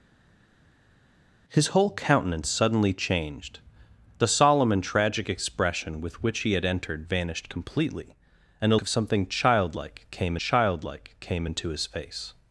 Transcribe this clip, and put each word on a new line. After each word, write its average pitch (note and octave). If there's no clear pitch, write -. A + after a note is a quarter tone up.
His D3+
whole G3
countenance F2
suddenly A2
changed. D#2+
The A#2
solemn C#3+
and F#2+
tragic G#2+
expression F2
with E2
which A2+
he G#2+
had F2+
entered F2
vanished F2
completely, -
and A2
a A2
of G2
something G#2
childlike F2+
came E2+
childlike E2+
came E2+
into E2
his D2+
face. -